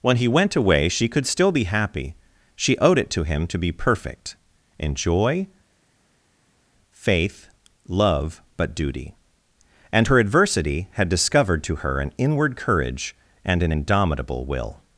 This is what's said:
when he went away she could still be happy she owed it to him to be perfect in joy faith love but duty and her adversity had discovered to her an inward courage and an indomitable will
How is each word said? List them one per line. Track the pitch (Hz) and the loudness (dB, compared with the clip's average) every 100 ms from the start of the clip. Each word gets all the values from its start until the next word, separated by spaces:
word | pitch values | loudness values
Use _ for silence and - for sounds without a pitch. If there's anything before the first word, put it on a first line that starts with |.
when | 123 123 | 2 2
he | 123 | 2
went | 143 196 | 2 2
away | 160 101 73 82 | 2 4 4 2
she | - 117 | 0 -2
could | 147 131 | -2 -4
still | - 190 | 0 2
be | 156 | 2
happy | 92 107 104 - 67 - _ _ _ | -2 -2 -4 -6 -10 -14 _ _ _
she | - - - | -6 0 4
owed | 165 165 | 4 2
it | - | 0
to | - | -4
him | 78 73 82 | -2 -2 -2
to | 90 | -2
be | 87 | -4
perfect | 82 - 110 64 64 - - _ _ _ - | -2 0 0 -4 -14 -18 -18 _ _ _ -6
in | 76 | -6
joy | 71 - 87 113 170 190 _ _ _ _ _ _ _ _ _ _ _ _ _ _ | -2 0 0 0 -2 -6 _ _ _ _ _ _ _ _ _ _ _ _ _ _
faith | _ - 90 85 - - _ _ _ - | _ 0 2 0 -4 -20 _ _ _ -6
love | 90 104 73 80 - _ - | 2 2 2 -2 -8 _ -6
but | 82 - | -4 -2
duty | 73 64 - _ _ _ _ _ _ _ _ | -4 -6 -12 _ _ _ _ _ _ _ _
and | 110 113 | 0 4
her | 127 | 4
adversity | 104 143 202 - 73 73 92 | 4 2 2 0 -2 -4 -6
had | - 92 | -4 0
discovered | 90 - 147 107 82 | 0 2 2 2 -2
to | - 76 | -2 -6
her | 71 67 | -4 -4
an | 71 - | -6 -2
inward | 135 147 151 123 | -2 0 -2 -4
courage | - 90 62 65 - - _ _ | -2 0 -2 -6 -12 -14 _ _
and | - 87 | -2 0
an | 85 | 2
indomitable | 76 71 101 90 71 64 64 | 0 0 2 2 -2 -4 -6
will | 64 67 55 - _ | -4 -6 -6 -12 _